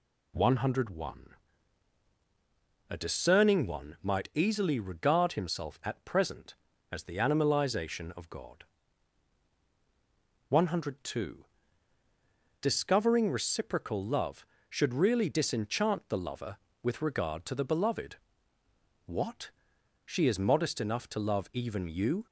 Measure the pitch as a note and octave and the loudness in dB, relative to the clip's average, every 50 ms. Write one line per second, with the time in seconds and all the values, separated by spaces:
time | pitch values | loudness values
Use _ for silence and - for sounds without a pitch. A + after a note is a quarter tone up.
0 | _ _ _ _ _ _ - E2 G2 A2+ C3+ B2 A#2+ C3 B2 C3 B2 G#2+ F2 D#2+ | _ _ _ _ _ _ 0 4 6 6 6 4 2 0 2 0 -2 -2 -4 -8
1 | D#2 C#2 A#1+ A#1+ B1 - - _ _ _ _ _ _ _ _ _ _ _ _ _ | -8 -8 -10 -12 -20 -20 -20 _ _ _ _ _ _ _ _ _ _ _ _ _
2 | _ _ _ _ _ _ _ _ _ _ _ _ _ _ _ _ _ _ - D#2+ | _ _ _ _ _ _ _ _ _ _ _ _ _ _ _ _ _ _ -8 -6
3 | E2+ E2 - - - E3+ F3+ G3+ G#3+ G#3+ G3+ F#3+ B2 F2 D#2 C#2+ C#2 D2 - - | -4 -4 -4 0 4 6 6 8 8 6 6 4 2 0 -4 -6 -8 -12 -14 -6
4 | F2 F#2+ G2 G2 - - _ D3+ F3 G#3+ G#3+ G#3+ G3 E3+ C#3+ A#2+ G2 F#2 F2+ E2 | -2 0 0 0 -2 -4 _ 0 0 0 0 0 0 0 0 -2 -2 -6 -8 0
5 | - C#3 D#3 F3 F3 E3+ - - F#2 E2 - - E2 D2+ - - - G#2 - _ | 2 4 4 4 2 2 0 -4 -4 -4 -4 -6 -6 -8 -8 -8 -8 -8 -8 _
6 | _ - - F#3 F#3+ - - - F2 - - _ _ _ _ _ _ _ - E2+ | _ 0 0 0 0 0 -4 -12 -16 -20 -20 _ _ _ _ _ _ _ -10 -10
7 | - - E2+ F#2 A2+ C3 D3 D#3 D3+ D3 D3 D3 C#3+ C3 G#2 F#2 E2 D#2+ - - | -8 -8 -2 0 2 2 4 4 4 2 2 2 0 0 -2 -4 -4 -6 -8 -8
8 | G#2 E2+ F2 - E2+ - - C#2+ B1+ B1 B1 _ - _ _ _ _ _ _ _ | -10 -10 -10 -12 -14 -12 -12 -12 -12 -14 -18 _ -20 _ _ _ _ _ _ _
9 | _ _ _ _ _ _ _ _ _ _ _ _ _ _ _ _ _ _ _ _ | _ _ _ _ _ _ _ _ _ _ _ _ _ _ _ _ _ _ _ _
10 | _ _ _ _ _ _ _ _ _ _ C3 D#3 F3+ D#3+ E3 F3 - D3 B2+ _ | _ _ _ _ _ _ _ _ _ _ 4 4 4 4 0 -2 -2 -4 -10 _
11 | _ - - A#2+ G2 D2+ - - - _ _ _ _ _ _ _ _ _ _ _ | _ -6 -4 -4 -4 -4 -6 -12 -18 _ _ _ _ _ _ _ _ _ _ _
12 | _ _ _ _ _ _ _ _ _ _ _ _ - C#3+ - - - - F#3 G#3 | _ _ _ _ _ _ _ _ _ _ _ _ -2 0 0 0 0 2 2 4
13 | G3+ A#3 A#3 A#3 A3+ G3 C3 A2+ - - - - G#3+ _ - E3+ - - A2 G2 | 4 4 4 4 2 2 0 -2 -2 -2 -4 -4 -4 _ -4 -4 -2 -2 -2 -2
14 | F#2+ G#2+ C#3+ C3 F2+ C#2+ - - - _ _ _ _ _ - - D3+ C3 A#2+ C3 | -2 0 0 0 0 -2 -6 -12 -20 _ _ _ _ _ 0 0 0 0 4 2
15 | F3 A3 B3 A#3+ A3 D3 - D#3+ C#3 - - A2+ G#2 - - - G#3 A3 G3+ - | 4 4 4 2 0 0 0 0 0 0 0 -2 -2 -2 -2 0 2 0 0 -2
16 | - _ A2+ F#2+ F2+ D#2 C#2 - - - G2+ _ _ _ _ _ - A#2+ A#2 - | -2 _ -4 -2 -2 -4 -8 -8 -10 -12 -12 _ _ _ _ _ -4 -4 -2 0
17 | D#3 D#3 C3 - F2+ D#2 D#2 D#2+ - - B2+ A#2+ C#3 C3 D#3+ E3 F#3+ A3+ G#3 - | -4 -2 0 0 -2 0 -2 -4 -4 -6 -4 -4 0 0 0 2 2 0 0 -2
18 | C#2 - - - _ _ _ _ _ _ _ _ _ _ _ _ _ _ _ _ | -8 -10 -14 -20 _ _ _ _ _ _ _ _ _ _ _ _ _ _ _ _
19 | _ - E2+ F#2 C#3 A3+ - _ - - _ _ _ _ _ _ _ _ _ _ | _ -6 -4 -4 -4 -4 -6 _ -16 -16 _ _ _ _ _ _ _ _ _ _
20 | _ - - - E3 B2+ G#2 F2+ G2 G#2 C3+ D#3 - A#2 - - G#2+ G#2 A2 A#2+ | _ -6 0 2 2 2 2 2 4 4 4 2 2 -2 -2 -4 -2 -2 -2 -4
21 | - - - A2 G#2 G#2 G#2 G2+ F#2 - - B2 A#2+ A#2+ G2+ G2+ F2+ E2 D#2+ F2 | -4 -6 -4 -2 0 0 0 -2 -2 -4 -6 -6 -4 -2 -2 -2 -4 -2 -2 0
22 | G2 A#2+ D#3+ G#3 A3+ _ | 0 0 0 -2 -4 _